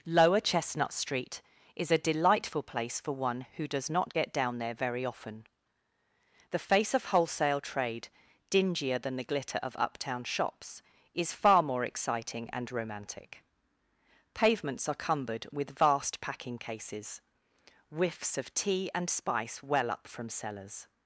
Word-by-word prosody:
Lower 170 +3 +7
Chestnut - - +1
Street - - -3 0.3
is 170 -1 -3
a 160 0 +4
delightful 160 -1 +4
place 120 -2 -4
for 150 - -4
one 130 -2 -2
who 155 - -3
does 140 -2 -2
not 175 +3 0
get 160 - 0
down 125 -4 0
there 115 0 -3
very 125 +1 -2
often. 110 -2 -8 1.1
The - - 0
face 205 +4 +3
of 265 - +2
wholesale 155 -5 +3
trade, 120 -5 -3 0.4
dingier 170 -10 +3
than 130 0 -5
the 130 - -4
glitter 140 -2 -2
of 130 -2 -5
uptown 125 -2 -2
shops, - - -3 0.3
is 170 -1 -1
far 195 -4 +8
more 125 -4 -2
exciting 115 -1 -3
and 120 -1 -5
romantic. 110 -4 -8 0.9
Pavements 215 - +2
are 150 - 0
cumbered 130 -9 -2
with 140 -1 -6
vast 145 -3 +4
packing 125 -3 -7
cases; 110 -2 -9 0.7
whiffs 170 0 -1
of 135 - -5
tea 190 -2 +1
and 175 0 -2
spice 115 -3 -1
well 135 -4 +2
up - - -6
from 120 -1 -10
cellars. 105 -2 -8
135 Hz, 145 wpm, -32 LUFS, 120-165 Hz, 1.1 s, far